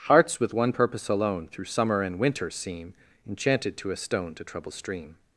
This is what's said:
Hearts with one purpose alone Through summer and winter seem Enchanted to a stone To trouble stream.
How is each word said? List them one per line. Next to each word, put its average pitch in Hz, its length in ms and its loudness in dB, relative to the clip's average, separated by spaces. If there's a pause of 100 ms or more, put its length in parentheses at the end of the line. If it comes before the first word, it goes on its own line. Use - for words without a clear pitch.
Hearts 156 340 8
with 107 160 0
one 120 180 2
purpose 120 400 0
alone 98 380 0
Through - 180 -10
summer 110 380 2
and 90 160 -4
winter 123 320 0
seem 87 420 -10 (340)
Enchanted 110 500 0
to 98 120 -6
a 90 80 -2
stone 87 380 -4
To 85 80 -14
trouble - 260 -10
stream. 82 480 -10 (200)